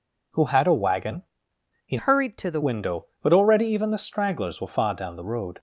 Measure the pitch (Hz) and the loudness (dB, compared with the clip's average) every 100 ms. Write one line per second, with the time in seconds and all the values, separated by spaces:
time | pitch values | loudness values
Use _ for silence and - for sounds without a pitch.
0 | _ _ _ - 147 135 165 135 95 92 | _ _ _ -2 2 4 4 2 2 0
1 | 104 151 _ _ _ _ _ _ _ 120 | -4 -8 _ _ _ _ _ _ _ -4
2 | - 277 262 - 185 151 143 113 92 85 | 2 2 0 -6 -6 -2 -2 -2 -4 -4
3 | - _ 147 180 208 214 226 214 214 214 | -8 _ 4 6 6 4 2 -2 -2 -4
4 | - - 202 143 92 85 92 - 110 95 | -6 -4 -4 -2 -6 -6 -6 -2 -2 -2
5 | 92 85 92 117 92 87 | -8 -8 -6 -6 -6 -8